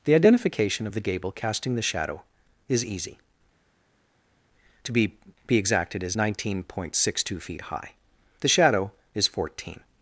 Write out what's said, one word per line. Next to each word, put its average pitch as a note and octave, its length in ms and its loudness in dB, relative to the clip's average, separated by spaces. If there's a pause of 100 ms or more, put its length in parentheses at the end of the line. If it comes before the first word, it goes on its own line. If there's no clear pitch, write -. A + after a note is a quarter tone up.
The D3 100 6
identification E3 720 4
of G2 80 -6
the A2 60 -2
gable F#2+ 320 -4
casting A2+ 420 -4
the A#2 80 -2
shadow D#2 420 -4 (440)
is B2 180 0
easy. G2 320 -8 (1700)
To - 80 -8
be A2 220 2 (320)
be B2 100 4
exact F#2+ 400 0
it F#2 60 -4
is F2+ 160 -4
nineteen G#2+ 480 -2
point - 320 -10
six - 260 0
two F2+ 180 -6
feet E2 260 -12
high. - 300 -10 (480)
The C#3+ 80 2
shadow G#2+ 440 4 (220)
is G#2 120 0
fourteen. - 560 -8 (180)